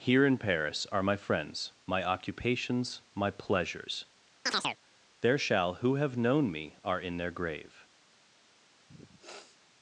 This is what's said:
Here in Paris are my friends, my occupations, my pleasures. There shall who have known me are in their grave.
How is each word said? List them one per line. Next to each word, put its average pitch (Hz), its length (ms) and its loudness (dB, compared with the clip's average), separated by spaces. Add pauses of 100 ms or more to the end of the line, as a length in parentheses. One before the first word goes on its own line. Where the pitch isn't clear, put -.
Here 131 240 6
in 131 140 4
Paris 80 480 0
are 98 160 0
my 101 120 4
friends, - 580 -4 (120)
my 92 180 0
occupations, 123 1000 -4 (100)
my 101 160 0
pleasures. - 760 -2 (1160)
There 127 180 4
shall 90 440 2
who 127 140 2
have 139 200 -2
known 123 340 4
me 78 320 -8
are 92 160 0
in 87 200 -4
their 87 120 -2
grave. 85 560 -8 (2000)